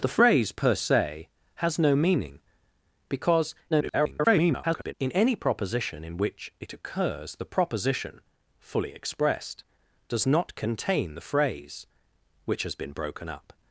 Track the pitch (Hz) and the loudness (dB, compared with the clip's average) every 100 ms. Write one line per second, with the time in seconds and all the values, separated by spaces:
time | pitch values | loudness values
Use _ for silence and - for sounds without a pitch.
0 | 131 - 233 156 107 - 131 104 - 131 | 0 4 6 6 2 0 2 2 4 2
1 | 78 76 - _ _ - 170 165 151 143 | 2 -6 -14 _ _ -4 -2 2 4 4
2 | 170 165 76 69 _ _ _ _ _ _ | 4 2 -2 -12 _ _ _ _ _ _
3 | _ 135 - 165 - - _ 156 - 151 | _ -2 2 2 2 -8 _ 0 2 0
4 | 147 135 160 196 175 117 165 165 80 - | -2 2 4 6 4 2 -2 -4 -6 -4
5 | 127 175 240 240 139 113 98 120 - 76 | -2 2 2 2 0 0 0 -2 -2 -6
6 | 80 85 101 - - _ - - - 185 | -8 -2 -2 -2 -18 _ -14 -12 -8 -2
7 | 170 73 76 - - - 175 110 117 127 | -2 -2 -10 -10 -4 0 0 0 0 -2
8 | - - _ _ _ _ - 117 76 71 | -6 -12 _ _ _ _ -4 -2 -2 -6
9 | - - 147 - - - _ _ _ _ | -12 -2 0 0 -8 -14 _ _ _ _
10 | _ 117 131 151 - - 107 113 - 180 | _ 0 2 2 0 -4 -4 -2 0 0
11 | 87 78 - 143 143 73 - - - _ | -2 -8 -2 0 0 -2 -12 -16 -18 _
12 | _ _ _ _ - 104 87 - 71 73 | _ _ _ _ -4 -2 -4 -6 -8 -6
13 | 76 - 82 76 - - _ | -6 -6 -10 -10 -14 -20 _